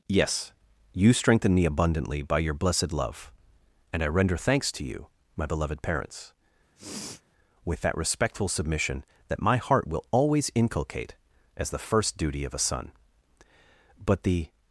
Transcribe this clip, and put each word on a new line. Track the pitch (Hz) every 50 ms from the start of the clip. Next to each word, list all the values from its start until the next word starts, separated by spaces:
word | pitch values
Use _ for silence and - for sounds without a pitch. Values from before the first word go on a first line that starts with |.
| _
Yes, | - 98 95 78 - - - - - _ _ _ _ _ _ _ _ _
you | 90 95 113 123
strengthen | - - 127 117 107 - 104 92
me | 92 87
abundantly | 80 76 73 85 82 80 78 62 - 71 73
by | 71 - 73 78
your | 82 78 76
blessed | 73 92 92 87 - - 76
love, | 76 73 65 57 - - - - - _ _ _ _ _ _ _ _ _ _ _ -
and | 82 80
I |
render | 76 78 92 95 92 90
thanks | 80 - - 135 143 - - -
to | - 76
you, | 64 - - - _ _ _ _ _ _
my | - 78
beloved | 76 82 78 76 73 76 73
parents, | - - 82 69 - - - - - - _ _ _ _ _ _ _ _ _ _ - - - - - - - - _ _ _ _ _ _ _ _ _
with | 87 85 -
that | - 85 -
respectful | 78 80 - - _ 117 110 - - 107
submission | 90 - - 80 78 80 76 - - 67 71 - _ _ _ _
that | _ - -
my | - 107 123
heart | 120 - - 135 127 -
will | - - 76 - _
always | - 120 143 151 151 151 135 - _
inculcate | 120 117 113 - 82 71 - - 62 57 - - _ _ _ _ _ _ _ _
as | - - -
the | -
first | 71 - - - 110 104 - -
duty | - 85 76 71 71 71
of | 65 -
a | 71
son. | - - - 62 - - _ _ _ _ _ _ _ _ _ _ - _ _ _ _ _ _ _ _ _ _
"But | - 101 104 101 - -
the | 98 90 87 78 - _ _ _ _